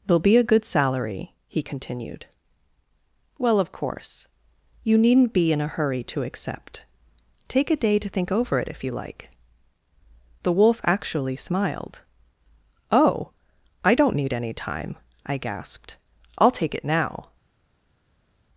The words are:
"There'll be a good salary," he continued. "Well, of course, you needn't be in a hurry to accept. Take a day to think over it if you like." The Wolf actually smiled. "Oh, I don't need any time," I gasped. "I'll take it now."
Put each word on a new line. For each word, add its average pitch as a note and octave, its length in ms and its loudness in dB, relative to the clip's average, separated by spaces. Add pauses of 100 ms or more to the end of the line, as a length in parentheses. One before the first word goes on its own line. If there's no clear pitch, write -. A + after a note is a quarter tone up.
"There'll E3+ 140 4
be G3+ 180 6
a B3 60 6
good A3+ 220 4
salary," C3 680 -2 (120)
he - 140 -2
continued. - 640 -10 (1120)
"Well, A#3 220 2
of F3+ 120 -2
course, - 560 -10 (560)
you A3 140 4
needn't A#3+ 340 6
be E3+ 200 2
in D3 100 2
a D3 60 -2
hurry C3+ 380 -2
to - 180 -4
accept. - 600 -10 (640)
Take C4+ 220 0
a D#4+ 60 2
day G#3 240 0
to G3+ 100 -6
think F3+ 240 -2
over G3 280 0
it - 80 -6
if - 140 -12
you C3 100 -6
like." - 380 -12 (1120)
The F3+ 120 0
Wolf A3 300 4
actually C#3 520 -2
smiled. - 680 -6 (880)
"Oh, C4 420 2 (520)
I G3 100 4
don't C#4+ 220 2
need C#3 160 -2
any A#2+ 220 -4
time," - 420 -8 (300)
I C#3 100 -2
gasped. - 600 -10 (400)
"I'll A#3+ 140 6
take - 220 -4
it - 100 -8
now." D#3 460 -4 (1300)